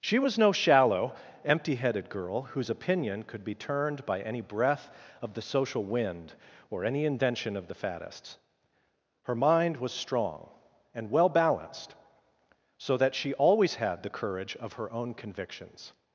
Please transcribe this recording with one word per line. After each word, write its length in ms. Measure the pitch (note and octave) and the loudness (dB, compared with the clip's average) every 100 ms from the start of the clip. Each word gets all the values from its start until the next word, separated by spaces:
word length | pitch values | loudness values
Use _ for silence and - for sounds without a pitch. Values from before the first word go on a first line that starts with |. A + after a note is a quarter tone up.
She 140 | - A#3 | 2 2
was 180 | C#4 | 2
no 160 | A3+ G#3+ | 4 4
shallow, 600 | - - C3+ B2+ F#2 B2 - - - | 6 8 8 8 4 0 -6 -18 -8
empty 300 | D3 D#3 D#3+ | 0 0 2
headed 340 | B2+ B2 G#2+ F#2 | 0 0 0 -4
girl, 340 | G2+ F2+ G#2+ | -6 -2 -4
whose 280 | C3+ C#3 A#2 | -4 -4 -2
opinion 520 | A2 - F#3 A#2+ G2+ | -2 0 0 0 -4
could 200 | A2 G#2+ | -8 -10
be 100 | G2+ | -8
turned 500 | G#2 - C#3+ D3 C#3+ | -8 -4 -2 -2 -4
by 180 | A#2 F#2+ | -4 -4
any 200 | A2 A#2+ | -2 -6
breath 480 | F#2+ G#2 B2+ C#3+ - - - - | -6 0 2 0 -6 -20 -20 -12
of 140 | A2+ | -10
the 80 | G#2 | -8
social 400 | - C#3 C3+ B2 | -2 0 0 -2
wind 500 | G2 A#2+ G#2+ E2+ D#2+ - - - _ | -2 0 0 -4 -12 -20 -20 -20 _
or 120 | F#2+ | -4
any 220 | G#2 C#3 | -2 0
invention 500 | D3+ B2+ C3 A#2+ A2+ | 0 2 0 0 -4
of 120 | G2+ F2 | -6 -8
the 80 | |
faddists; 640 | F#2 G2+ E2+ - - - - _ _ _ _ _ _ _ _ | -8 -6 -6 -10 -14 -20 -20 _ _ _ _ _ _ _ _
her 120 | - | -6
mind 420 | A#2+ C#3 E3 E3+ D3 | 2 4 4 2 -2
was 140 | B2 | -6
strong 580 | - - B2 G2+ D2+ - - _ _ _ | -6 -2 0 0 -4 -18 -20 _ _ _
and 160 | A#2+ G#2+ | -10 -2
well 180 | C#3 F3 | 4 4
balanced, 640 | E3 E3 G2 D#2+ - - - _ _ _ _ _ _ _ _ | 4 4 2 -4 -14 -18 -20 _ _ _ _ _ _ _ _
so 180 | - B2+ | -2 2
that 160 | C3+ | 2
she 220 | - C#3+ | 0 -4
always 400 | C3+ D3 G#3+ F#3 | 2 4 6 2
had 260 | - G#2+ F2 | 2 -2 -2
the 80 | G2+ | -8
courage 460 | - G#2+ F#2 G2 | -4 -4 -4 -6
of 180 | - A2+ | -8 -10
her 180 | - G#2+ | -8 -6
own 220 | A#2 A#2+ | -4 -6
convictions. 800 | A#2 G#2+ G2 F#2 - F2+ - - _ _ | -8 -10 -8 -10 -10 -16 -18 -20 _ _